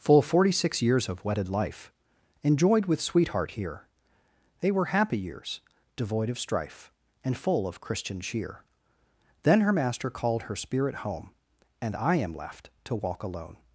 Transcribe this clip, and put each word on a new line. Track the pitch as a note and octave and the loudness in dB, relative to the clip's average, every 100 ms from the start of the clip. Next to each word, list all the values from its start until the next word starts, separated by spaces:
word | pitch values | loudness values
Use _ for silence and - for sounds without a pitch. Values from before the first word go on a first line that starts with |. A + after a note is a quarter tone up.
Full | - D3 | 8 6
forty | C#3 E3+ F#3+ | 8 4 4
six | F3+ B2 - | 2 -2 0
years | A#2 B2+ A#2 | 2 2 0
of | F#2 | -4
wedded | G#2 G#2 F#2 | -2 -2 0
life, | G2 F2 - - _ _ _ _ _ | 0 -2 -6 -20 _ _ _ _ _
Enjoyed | D3 D3 F#3 A3 | 2 4 6 4
with | F#3+ D#3+ | 2 -2
sweetheart | - F3 E3+ G2 E2 | 2 2 2 0 -2
here; | A#2 F2+ C2+ _ _ _ _ _ _ _ _ | -4 -6 -8 _ _ _ _ _ _ _ _
They | F#3 | 0
were | F#3+ | 0
happy | F3 F#3+ G#3+ A2+ | 2 2 2 0
years, | F#2 B1+ - - _ _ _ - | -4 -10 -12 -12 _ _ _ -6
devoid | G#2+ A2 A2 | -2 0 -2
of | A#2+ | -4
strife, | - F#2+ D#2 - - _ _ _ | -2 -2 -4 -14 -20 _ _ _
And | C3 B2 | -4 -2
full | - D#3+ F#2+ | 0 0 -2
of | - | -8
Christian | - A2 - F#2+ | -8 -8 -6 -8
cheer; | - A2+ F#2 - _ _ _ _ _ _ _ _ | -6 -6 -6 -10 _ _ _ _ _ _ _ _
Then | C#3+ G#3 | 4 4
her | G#3 | 4
Master | G3 B2+ - C3 | 2 0 -2 -8
called | - A#2+ A#2 | -4 -2 -2
her | - | -4
spirit | G2+ - C3 C#3 B2 | -10 -4 -2 -2 -4
home, | G#2+ E2+ - _ _ _ _ _ | -8 -8 -12 _ _ _ _ _
And | A#2 | -6
I | G#2 C3+ F3 | -2 0 0
am | F#2 | -2
left | D#2 D2 - - _ | -6 -12 -16 -20 _
to | - | -8
walk | A2+ - F2 | -4 -4 -6
alone. | G2+ F2 E2 F2 _ | -8 -8 -12 -16 _